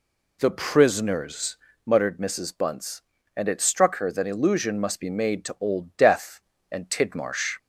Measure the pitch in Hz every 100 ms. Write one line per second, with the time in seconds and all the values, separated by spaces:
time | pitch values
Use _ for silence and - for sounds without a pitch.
0 | _ _ _ _ 131 - - 147 139 107
1 | 107 90 71 - - - _ _ - 113
2 | 101 87 95 - 87 _ 85 69 - -
3 | _ _ _ - 104 92 - - 185 -
4 | 92 98 95 104 160 196 113 104 101 -
5 | 92 95 110 101 - - 101 95 87 -
6 | 123 107 - - _ _ _ 92 92 -
7 | 123 85 64 - - -